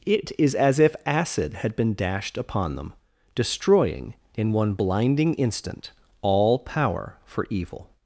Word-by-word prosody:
It 210 Hz, +2 st, 0 dB
is 145 Hz, -3 st, +3 dB
as 135 Hz, +1 st, +4 dB
if 155 Hz, 0 st, +6 dB
acid 155 Hz, -7 st, -1 dB
had 110 Hz, +3 st, -4 dB
been 115 Hz, -2 st, +1 dB
dashed 100 Hz, 0 st, -4 dB
upon -, -, -4 dB
them, -, -, -11 dB, 0.4 s
destroying 180 Hz, -, +2 dB, 0.2 s
in 110 Hz, 0 st, -1 dB
one 110 Hz, -1 st, +1 dB
blinding 120 Hz, -, +1 dB
instant 120 Hz, -7 st, -4 dB, 0.3 s
all 105 Hz, +5 st, +4 dB
power -, -, -3 dB
for -, -, -5 dB
evil. 90 Hz, -2 st, -7 dB
110 Hz, 140 wpm, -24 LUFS, 100-150 Hz, 0.4 s, if